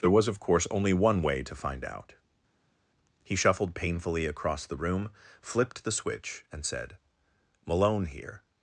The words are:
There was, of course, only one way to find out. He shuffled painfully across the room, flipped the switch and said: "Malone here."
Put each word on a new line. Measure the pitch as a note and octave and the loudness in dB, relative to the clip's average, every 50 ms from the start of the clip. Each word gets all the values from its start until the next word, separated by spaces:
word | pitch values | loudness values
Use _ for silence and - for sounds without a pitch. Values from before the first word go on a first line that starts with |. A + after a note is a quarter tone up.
There | - F2+ | 6 8
was, | F#2+ A2 G#2+ | 6 6 6
of | A2+ G2 - | 4 -2 -4
course, | - - F2 E2+ - - | 2 2 4 4 4 0
only | - G2+ G2 G2 F#2+ | -2 0 2 4 4
one | F2+ G2+ A2 G#2+ F2+ | 6 4 4 4 4
way | D#2 D2+ C#2 C2 - | 2 2 0 0 -4
to | - - | -8 -10
find | C#2+ - C#2+ C2+ B1+ A#1+ | -6 -6 -6 -6 -6 -8
out. | G1+ G1+ G1+ - - - _ _ _ _ _ _ _ _ _ _ _ _ _ _ _ _ _ _ _ _ _ | -10 -10 -12 -14 -16 -20 _ _ _ _ _ _ _ _ _ _ _ _ _ _ _ _ _ _ _ _ _
He | _ - G2+ | _ -6 -4
shuffled | F#2 - F#2+ F#2 - G#2 F2+ E2+ | 2 4 2 4 2 -2 -4 -4
painfully | - - F2 E2+ E2+ F2 F2 E2 E2 D#2+ | -4 -4 -2 -4 -2 -4 -2 -2 -2 -2
across | D2+ D2 - - E2+ D2+ C#2+ - | -2 -4 -4 -2 -2 -2 -4 -6
the | - - | -10 -6
room, | C2+ D#2+ F2 F2+ F#2+ G2+ G#2+ - - - - - _ | -4 -2 -2 0 -2 -4 -6 -12 -18 -20 -20 -20 _
flipped | - - - A#2 B2+ - - - _ | -16 -4 0 0 0 0 -4 -8 _
the | - | -4
switch | A#2 - - - A1 - - - - - _ _ | -4 -4 -4 -6 -6 -6 -10 -14 -14 -14 _ _
and | - D2+ D2 | -12 -8 -8
said: | - - B1 A#1+ B1+ - _ _ _ _ _ _ _ _ _ _ _ _ _ _ | -6 -6 -6 -10 -12 -16 _ _ _ _ _ _ _ _ _ _ _ _ _ _
"Malone | D#2+ E2 F2+ G2+ G#2+ G#2+ G#2 F#2 | -2 2 4 4 4 4 2 -2
here." | D2+ C2+ A#1+ - - G#2+ - _ _ _ _ | -4 -6 -12 -14 -14 -16 -16 _ _ _ _